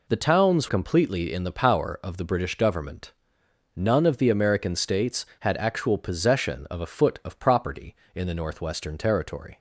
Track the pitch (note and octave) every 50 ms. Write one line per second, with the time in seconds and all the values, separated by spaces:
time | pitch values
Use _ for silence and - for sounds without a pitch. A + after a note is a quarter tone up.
0 | _ _ A2+ G#2+ - D3 E3 F#3 G3 F#3+ F3+ E3 C3 - - F#2+ F#2 - - E3+
1 | E3 - - F2+ E2+ - C#2+ F2+ F2+ F3+ - - - B2+ A2 D#2+ - - - -
2 | - F#2+ F2 F2+ F2+ E2+ F#2+ F2 F2+ F2+ - - A2 A2 F2+ E2+ D2 C#2 D#2+ -
3 | - - _ _ _ _ _ _ _ _ _ _ _ _ _ E2+ F#2 A2 A#2+ C#3+
4 | E3 E3+ C3+ - C#3 A#2+ G#2+ G#2 G#2 G#2 G#2 G2 - F#2+ F2 - - - G2 F#2+
5 | A2+ B2+ - - - _ - _ - G#2+ F#2 - G2 A2+ - - - B2+ G#2 -
6 | - - F2+ E2+ F#2+ A#2 C3+ C3+ - - C2+ C2+ C#2 - D#2+ E2+ E2+ - - -
7 | D3 C3 - - _ - - _ - C3 B2 A#2 - E2 - - - D#2 _ _
8 | _ _ _ F2+ F#2 F2+ E2+ E2 D#2+ D#2 D#2 - E2 D#2+ D2+ - - D#2 D#2 -
9 | - A2 G#2+ F2+ D2+ - - C#2+ D2 - - _